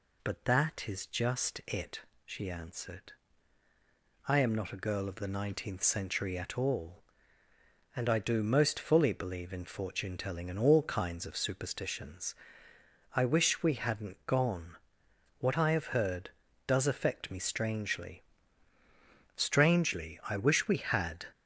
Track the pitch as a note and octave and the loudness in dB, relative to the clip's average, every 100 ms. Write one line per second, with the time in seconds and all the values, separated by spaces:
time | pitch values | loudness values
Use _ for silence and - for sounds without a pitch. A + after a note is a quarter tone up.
0 | _ _ - G2 - B2+ D#3 - - F#2+ | _ _ -8 -4 2 4 2 -4 -8 -8
1 | - - A#2+ B2+ - - - G2 E2+ - | -6 -2 0 0 -4 -6 -6 -6 -6 -12
2 | - _ - - F#2+ F2 E2 - - F#2 | -16 _ -16 -6 -6 -6 -8 -10 -12 -14
3 | - - _ _ _ _ _ _ _ _ | -16 -20 _ _ _ _ _ _ _ _
4 | _ _ - C#3+ B2 A2 G2 F#2+ G#2+ G2+ | _ _ 0 4 4 2 -2 -4 -2 0
5 | G2 F#2 G2 G2 G2+ G2+ G2+ F#2 - G#2 | -2 -4 -4 -2 -2 -4 -6 -2 -2 -2
6 | F#2+ - G2 F2+ F2+ - C3+ A#2 E2 F2 | -2 -4 -2 -4 -4 -2 0 0 -4 -14
7 | _ _ _ _ _ _ _ _ _ - | _ _ _ _ _ _ _ _ _ -4
8 | A#2 A2 G#2 A2+ G#2 C3+ D3 - - D#3+ | 0 2 2 0 4 4 4 0 4 6
9 | C#3 F#2 F#2 F2+ F2+ F#2 F2+ - F#2 - | 6 2 -4 -6 -6 -8 -6 -6 -4 -4
10 | G2 F2+ G2 E2+ F2 F#2 B2+ D#3 D3 - | -4 -6 -6 -6 -4 2 6 6 4 -2
11 | F2 E2+ D#2+ - - F#2 - - F#2+ - | -2 -4 -8 -6 -6 -4 -8 -6 -6 -8
12 | D2+ F2 - - - - - - _ _ | -10 -10 -12 -12 -20 -20 -20 -20 _ _
13 | _ - B2 D#3+ - - E3 C3 A#2 G#2 | _ 0 2 4 2 2 2 2 -2 -2
14 | G#2 F#2+ - C3 B2+ F2+ E2+ - _ _ | -6 -8 0 2 2 -2 -8 -18 _ _
15 | _ _ _ _ C3 D3 D#3 D#3+ - B2 | _ _ _ _ 0 2 2 2 0 0
16 | G2+ F2+ - _ _ _ - C3 C3+ - | 0 -2 -8 _ _ _ 0 2 2 2
17 | C#3+ - - F#2+ - - A2 A2 G2+ - | -2 -2 -10 -6 -4 -2 -2 -2 -2 -4
18 | F2 F2 _ _ _ _ _ _ _ _ | -6 -14 _ _ _ _ _ _ _ _
19 | _ - _ - - - D3+ F3 E3 E2+ | _ -20 _ -6 2 6 6 6 4 -2
20 | D#2 D#2 - G2+ A#2+ E3 - F3 - A2 | -8 -10 -6 2 4 2 2 0 2 0
21 | E2 D#2 - _ | 0 -6 -14 _